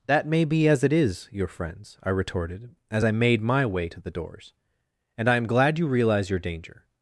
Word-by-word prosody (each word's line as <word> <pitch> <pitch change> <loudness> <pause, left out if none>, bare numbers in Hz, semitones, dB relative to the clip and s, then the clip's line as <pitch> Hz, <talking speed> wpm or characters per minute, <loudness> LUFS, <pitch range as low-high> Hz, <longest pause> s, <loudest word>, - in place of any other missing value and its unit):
"That 150 +2 +2
may 160 +1 +2
be 155 0 +2
as 150 -2 +4
it 140 +1 +3
is, 145 - +1
your 100 -3 -4
friends," 95 +4 -12
I - - -4
retorted, 95 +3 -5
as 110 +1 0
I 110 - +3
made 120 0 +3
my 130 +4 +2
way 90 -6 -3
to - - -17
the - - -11
doors, - - -12 0.6
"and 115 +2 +1
I 120 - +6
am 120 -1 0
glad 135 +7 +3
you 170 -2 0
realize 110 -6 +1
your 95 -2 -1
danger. 85 -1 -11
115 Hz, 225 wpm, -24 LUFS, 95-140 Hz, 0.6 s, I